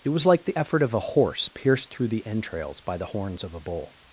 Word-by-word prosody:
It - - 0
was 160 +2 +3
like 175 -2 +7
the 190 - -1
effort 155 0 +2
of 120 -5 +2
a - - +3
horse - - +2
pierced 135 0 +1
through 120 -3 -2
the 110 0 -3
entrails 110 0 -5
by 90 - -5
the 95 - -6
horns 100 -4 -5
of - - -10
a 85 - -11
bull. 85 +1 -8
115 Hz, 260 wpm, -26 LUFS, 95-150 Hz, -, like